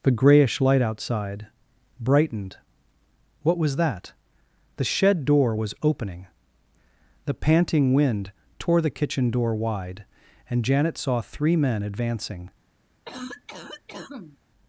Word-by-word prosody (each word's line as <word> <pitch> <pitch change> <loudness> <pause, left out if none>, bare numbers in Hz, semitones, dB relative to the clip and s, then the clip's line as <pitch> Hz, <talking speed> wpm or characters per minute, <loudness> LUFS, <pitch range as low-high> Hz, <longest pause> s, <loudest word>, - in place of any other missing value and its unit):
The 135 - +4
grayish 140 +2 +6
light 135 0 +4
outside 105 -2 -4 0.5
brightened 120 -6 0 0.9
what 170 +3 +2
was 150 -5 -1
that? 145 - -3 0.6
The - - -1
shed 195 -7 +2
door 140 -6 +3
was 110 -1 -4
opening! 100 - -3 1.0
The 140 -1 -3
panting 155 -4 +2
wind 110 -9 +1 0.2
tore 170 0 +2
the 155 - 0
kitchen 130 -3 -2
door 115 -2 -1
wide, 105 -3 -5 0.5
and 120 -2 -1
Janet 145 +5 +1
saw 125 -4 -1
three 155 +8 -1
men 130 -9 0
advancing! 105 -3 -6
125 Hz, 110 wpm, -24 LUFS, 110-150 Hz, 1.0 s, grayish